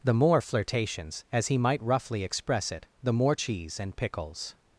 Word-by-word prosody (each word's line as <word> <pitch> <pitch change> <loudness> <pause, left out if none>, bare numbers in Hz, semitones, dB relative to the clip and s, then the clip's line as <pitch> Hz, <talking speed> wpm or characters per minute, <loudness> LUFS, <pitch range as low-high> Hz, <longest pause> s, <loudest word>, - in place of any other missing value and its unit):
The 125 -3 +4
more 155 +5 +7
flirtations, 100 -7 -2
as 120 -3 +2
he 135 -2 +2
might 125 +3 +2
roughly 120 -4 0
express 95 - -1
it, - - -10 0.2
the 125 -1 +2
more 130 +6 +4
cheese 100 - -4
and 95 -1 -7
pickles. - - -6
120 Hz, 175 wpm, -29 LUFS, 100-130 Hz, 0.2 s, more